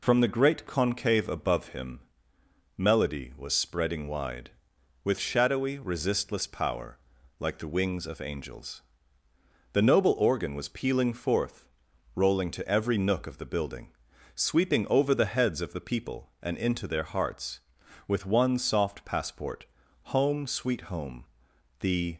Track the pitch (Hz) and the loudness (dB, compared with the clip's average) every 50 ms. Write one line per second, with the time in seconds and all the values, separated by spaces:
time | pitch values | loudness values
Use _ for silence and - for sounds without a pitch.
0 | - - 123 123 120 107 - 113 131 147 - - - - - 131 127 123 120 - | 4 4 6 6 4 4 4 4 4 4 4 2 -8 -4 0 0 0 0 0 0
1 | - 123 113 110 101 - 82 82 - 95 90 85 - - - 67 64 64 64 64 | 2 2 2 2 2 -2 -6 -2 2 2 2 2 0 -6 -10 -8 -8 -8 -10 -14
2 | - _ _ _ _ _ _ _ _ _ _ _ _ _ _ - 92 101 113 113 | -18 _ _ _ _ _ _ _ _ _ _ _ _ _ _ 0 4 4 6 6
3 | 95 78 76 71 65 67 69 67 69 71 - - - - - 87 82 78 82 78 | 4 2 0 -6 -8 -10 -12 -12 -8 -4 -4 -4 -4 -4 -2 -2 -2 -2 -2 -4
4 | 73 73 73 73 69 64 62 60 62 - _ _ _ _ _ _ _ _ _ _ | -6 -6 -6 -4 -4 -6 -8 -10 -14 -18 _ _ _ _ _ _ _ _ _ _
5 | _ 98 98 - - - - 123 123 127 135 135 135 135 139 143 127 95 87 80 | _ -2 -2 -2 -2 -2 2 2 2 2 2 -2 -2 -4 -6 -6 -4 -4 -4 -2
6 | 76 95 101 - - - 104 95 - - - - 80 69 60 60 58 57 57 _ | 0 -2 -2 -2 -4 -4 -6 -6 -6 -8 -4 -4 -2 -2 -2 -4 -8 -12 -14 _
7 | _ _ _ _ - - _ _ 78 80 78 - 85 76 76 90 95 92 90 90 | _ _ _ _ -20 -20 _ _ -4 -4 -4 -4 -10 -4 -2 0 0 0 -2 -4
8 | 85 80 80 - 71 71 73 69 67 67 57 57 - - - - _ _ _ _ | -6 -8 -10 -8 -8 -8 -8 -8 -10 -12 -14 -14 -14 -16 -16 -16 _ _ _ _
9 | _ _ _ _ _ _ _ _ _ _ _ _ _ _ - 101 104 120 147 190 | _ _ _ _ _ _ _ _ _ _ _ _ _ _ 2 4 6 6 6 6
10 | 185 180 - - 104 117 131 110 90 73 71 73 71 - _ - - 131 131 127 | 6 4 4 4 4 4 4 2 -2 -4 -4 -6 -8 -10 _ -4 -2 0 2 2
11 | 127 123 113 - - 135 120 92 69 - - - _ _ _ _ _ _ _ _ | 2 0 -2 -2 0 2 2 2 2 -2 -8 -20 _ _ _ _ _ _ _ _
12 | _ - - 92 95 95 98 95 90 85 - - - - 101 110 110 120 120 104 | _ -10 0 2 4 4 4 2 0 -2 -4 -6 -2 0 0 0 2 2 0 2
13 | 95 98 95 80 - 80 - - 76 62 85 85 78 69 62 60 57 50 _ _ | 2 2 2 0 -2 -10 -10 -12 -10 -4 -2 -2 -2 -2 -6 -10 -12 -16 _ _
14 | _ _ _ _ - - _ - - - - 156 185 185 170 120 107 - 110 135 | _ _ _ _ -20 -20 _ -6 -6 2 2 2 2 4 2 0 2 4 4 4
15 | 143 135 139 120 110 95 104 131 123 107 82 76 87 - - 90 - - 123 113 | 4 4 2 2 2 0 2 2 2 2 0 -2 -6 -6 -6 -10 -6 -4 -4 -4
16 | - - 60 58 - _ _ _ - 87 87 - 107 120 117 - 107 78 80 78 | -4 -6 -10 -10 -12 _ _ _ -6 -6 -4 -2 -2 -2 -2 -2 -4 -4 -2 -4
17 | 78 - - 95 85 64 52 - - - - - _ _ _ _ _ - - - | -4 -2 -2 -2 -2 -2 -4 -8 -12 -12 -12 -14 _ _ _ _ _ -20 -20 -18
18 | - - 101 95 - 95 104 120 127 127 127 123 - - - 107 101 98 - - | -4 -2 -2 -2 0 2 2 4 4 4 2 0 0 0 2 2 2 2 -2 -12
19 | _ - - 80 - - - - 76 69 - - - _ _ _ _ _ _ _ | _ -4 -4 -4 -4 -4 -10 -8 -8 -8 -8 -10 -14 _ _ _ _ _ _ _
20 | _ - - 135 139 143 147 147 143 131 - - - 127 123 110 - - 92 85 | _ -2 0 2 2 2 0 -2 -4 -6 -8 -4 -2 -2 -4 -4 -4 -6 -6 -6
21 | 73 67 64 60 - _ _ _ _ _ _ _ _ _ _ _ - 95 92 87 | -6 -6 -10 -12 -16 _ _ _ _ _ _ _ _ _ _ _ 0 0 2 2
22 | 87 87 87 | 0 -2 -2